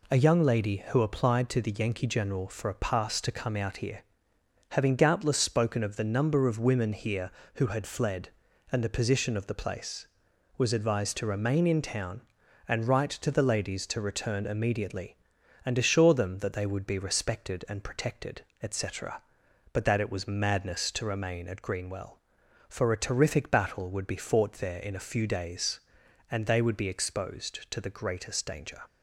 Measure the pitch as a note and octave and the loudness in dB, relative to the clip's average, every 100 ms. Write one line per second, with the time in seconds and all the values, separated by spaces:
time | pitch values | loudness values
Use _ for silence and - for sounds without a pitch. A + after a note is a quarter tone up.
0 | - C3+ D3+ E3+ D3 A#2 G#2 G2 - B2+ | 2 6 6 6 6 4 2 -2 2 2
1 | A2 - C3 A#2+ B2 B2+ A2 G2+ A2+ A2+ | 2 2 2 2 2 0 -2 -2 -2 0
2 | A#2+ A#2 G2+ G2 F#2 - G#2+ F#2 - A#2+ | -2 0 0 -2 -6 -6 -6 -2 0 0
3 | A2 - - - A#2 G#2+ G2 - G2 G#2 | 0 -2 -4 -4 -4 -2 -4 -4 -8 -8
4 | _ _ _ _ _ _ _ - C3+ B2+ | _ _ _ _ _ _ _ 2 2 6
5 | D#3 F3 D3+ - - - A#2 B2 G#2 G#2 | 6 6 0 0 0 2 2 0 -4 -2
6 | A2 A#2+ D#3 D3 C3 A2 A#2+ B2+ A2 G2+ | 0 2 2 4 2 2 2 4 0 -2
7 | A2+ F#2+ F2+ - - - B2+ A2 F#2 - | -4 -4 -6 -12 -20 -2 -2 -2 -6 -2
8 | A2+ F#2 - _ _ _ _ B2+ A2+ - | -2 -2 -10 _ _ _ _ -2 0 0
9 | A#2 C3 - G#2+ - - F#2 F#2 - - | 2 2 2 -2 -4 -6 -6 -6 -10 -12
10 | - _ _ _ _ - B2 A#2 A2 G#2 | -16 _ _ _ _ -2 0 2 0 0
11 | G#2 - A2 G2 A2+ D3 F3 D#3+ - A2 | -2 -2 -2 0 2 4 4 2 0 -6
12 | F2+ F#2 _ _ _ _ - A2+ A2+ C3 | -6 -10 _ _ _ _ -2 0 4 2
13 | D3 - D#3+ C#3+ C3+ A2 G2 F#2+ - A2+ | 2 -2 0 4 4 4 0 -6 -4 -2
14 | G2+ - - G2+ G#2 G#2+ A#2 A2 G2 - | -2 -4 -4 -4 -2 -2 0 0 -4 -6
15 | - _ _ _ _ - - B2 B2 - | -10 _ _ _ _ -10 -2 0 4 8
16 | E3 C#3 F#2 F#2 G#2 G#2 G#2 G2 F#2+ G2 | 8 8 2 -2 -4 -2 -2 -2 -2 -4
17 | F#2 - - A2 - F#2 - G2+ - - | 0 0 0 -4 -6 -8 -6 -8 -8 -6
18 | - - - - _ _ A2 - - - | -8 -6 -12 -12 _ _ -8 -6 -6 -6
19 | - - _ _ _ _ - B2+ A2 G#2 | -10 -12 _ _ _ _ -4 0 2 2
20 | G2+ G2 F#2+ G2+ G2+ G2 F#2+ E2+ - - | 2 -4 -4 0 2 2 -2 -4 -4 -4
21 | A2 G2 F#2 F2 F2 F#2+ - F#2 F2+ F#2 | -4 -4 -4 -6 -8 -8 -4 -4 -4 -10
22 | - - _ _ _ _ _ - A#2+ A2 | -12 -18 _ _ _ _ _ 0 2 2
23 | - B2+ D3+ D3+ - B2 F#2+ - F2+ G2 | 0 4 4 4 2 2 2 -6 -6 -6
24 | F#2+ F#2+ - A#2 G#2 - F#2 F2 G#2 F#2+ | -4 -8 2 2 2 -2 -8 -6 -8 -8
25 | - A#2 A2 F#2+ E2+ F2+ - - _ _ | -6 -4 -2 -2 -4 -6 -6 -6 _ _
26 | _ _ _ A#2 G#2+ A#2 A#2 G#2+ G2 - | _ _ _ -4 2 2 2 0 -4 -4
27 | - - F#2 - - - - - G2 - | -4 -4 -6 -8 -12 -12 -10 -8 -8 -6
28 | G#2 F2+ - - - D2+ - - - _ | -6 -6 -6 -6 -6 -10 -12 -16 -20 _